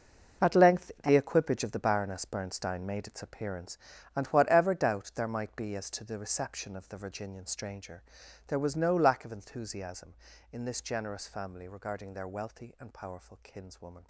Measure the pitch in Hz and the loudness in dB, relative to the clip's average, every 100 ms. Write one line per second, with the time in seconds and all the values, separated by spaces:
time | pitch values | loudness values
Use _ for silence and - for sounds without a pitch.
0 | - - - - 180 185 180 180 - - | -20 -20 -20 0 4 10 10 8 -4 -6
1 | 147 143 - 165 156 123 110 113 113 104 | 6 6 8 2 4 -2 -2 0 2 2
2 | 98 92 - 104 92 - 95 90 92 101 | 0 -6 -6 -4 -4 -4 -4 -4 -4 -6
3 | 101 - - - 107 92 87 - - - | -8 -14 -14 -8 -6 -6 -10 -18 -18 -20
4 | - - 139 151 143 170 175 180 127 101 | -8 -6 4 4 8 6 6 2 2 2
5 | - - 113 113 107 - 107 101 - - | -4 -6 -4 -4 -6 -6 -6 -6 -8 -12
6 | 110 107 104 - 131 - 101 95 - 98 | -10 -10 -6 -6 -6 -8 -10 -12 -12 -10
7 | 98 - 101 95 92 - 104 98 - 87 | -10 -10 -10 -10 -10 -8 -8 -10 -14 -18
8 | _ - - - - 143 147 143 165 180 | _ -20 -20 -20 -6 -2 -2 0 2 6
9 | 147 127 117 107 - 123 107 101 92 90 | 6 4 -6 -12 -12 -10 -10 -8 -10 -10
10 | - - - - _ 120 120 117 - 117 | -16 -20 -20 -20 _ -8 -8 -8 -6 -4
11 | 107 101 - 107 95 90 90 98 107 101 | -4 -8 -10 -8 -8 -10 -14 -10 -8 -8
12 | 98 95 95 101 110 - 120 - 117 - | -8 -8 -8 -6 -8 -10 -18 -16 -18 -12
13 | 95 90 - 98 - 101 92 - 87 87 | -12 -12 -16 -20 -16 -16 -16 -16 -18 -18